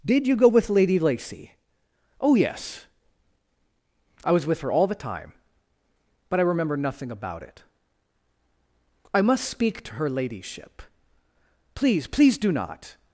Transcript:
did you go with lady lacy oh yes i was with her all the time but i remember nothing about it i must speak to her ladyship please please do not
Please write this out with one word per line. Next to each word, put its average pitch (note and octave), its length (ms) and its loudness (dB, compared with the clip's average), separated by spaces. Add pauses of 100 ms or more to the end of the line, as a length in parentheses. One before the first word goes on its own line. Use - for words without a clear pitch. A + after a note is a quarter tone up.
did C4+ 200 2
you C4 100 2
go A#3 120 6
with A#3 220 4
lady F#3+ 300 4
lacy A#2+ 520 -4 (680)
oh C#4+ 160 4
yes - 520 -2 (1400)
i D#3+ 80 -2
was E3+ 140 0
with D#3 160 -4
her C3+ 100 -4
all E3 160 2
the G3+ 80 -6
time G2+ 380 -12 (960)
but F#3 100 0
i F3+ 40 2
remember E3 340 0
nothing C3+ 340 -8
about G2+ 320 -10
it - 200 -20 (1500)
i G3+ 80 2
must B3+ 280 0
speak - 340 -2
to - 100 -16
her C#3+ 180 -4
ladyship B2+ 720 -8 (920)
please G3+ 340 0
please C4+ 300 4
do G3+ 140 0
not F#2+ 440 -6 (180)